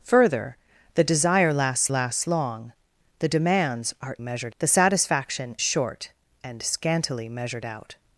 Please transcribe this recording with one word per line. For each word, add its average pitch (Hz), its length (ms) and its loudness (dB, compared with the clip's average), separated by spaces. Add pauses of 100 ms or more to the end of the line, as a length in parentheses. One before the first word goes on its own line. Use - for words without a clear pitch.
Further, 139 540 4 (380)
the 170 80 6
desire 165 500 4
lasts 135 380 0
lasts 127 400 -2
long, 117 460 -2 (460)
the 160 100 0
demands 160 760 0
are 135 140 -10
measured; 120 400 -8
the 156 100 0
satisfaction 160 920 2
short - 520 -4 (300)
and 120 200 -12
scantily 143 680 -2
measured 120 380 -8
out. 110 300 -12 (220)